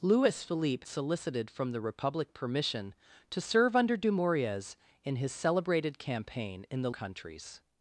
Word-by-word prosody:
Louis 225 +8 +5
Philippe 155 -6 -1
solicited 140 -7 -3
from 130 -2 -3
the 115 -2 -4
Republic 140 +7 -3
permission 125 -6 -2 0.4
to 185 - -2
serve 235 +6 +5
under 240 -1 +5
Dumouriez 165 - +1 0.3
in 140 -1 -2
his 135 +1 -2
celebrated 165 -4 +1
campaign 110 -6 -6
in 130 -1 -3
the 125 -1 0
Countries. 95 -8 -10
140 Hz, 140 wpm, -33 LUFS, 115-175 Hz, 0.4 s, Louis